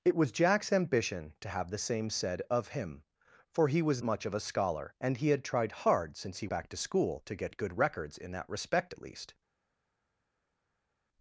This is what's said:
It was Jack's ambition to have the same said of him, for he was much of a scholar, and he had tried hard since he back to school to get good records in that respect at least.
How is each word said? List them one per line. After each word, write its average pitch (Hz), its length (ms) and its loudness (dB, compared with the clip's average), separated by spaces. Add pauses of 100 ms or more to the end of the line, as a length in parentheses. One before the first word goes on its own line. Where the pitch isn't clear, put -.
It 175 120 6
was 156 160 4
Jack's 190 420 4
ambition 107 680 0
to 107 80 -8
have 92 200 -2
the 101 80 -4
same 110 320 -2
said 92 400 -2
of 120 200 0
him, 82 340 -8 (500)
for 160 140 6
he 160 160 2
was 143 200 2
much 113 220 0
of 101 100 -2
a 107 60 0
scholar, 85 580 -2
and 131 180 0
he 147 120 2
had 139 160 2
tried 117 260 0
hard 90 460 0
since 92 220 -8
he 101 100 -6
back 87 220 -4
to - 60 -10
school 98 500 -2
to 110 80 -8
get 95 240 -6
good 95 180 0
records 92 440 0
in 90 100 -12
that 92 180 -8
respect 175 460 -2
at - 100 -12
least. - 340 -14 (1900)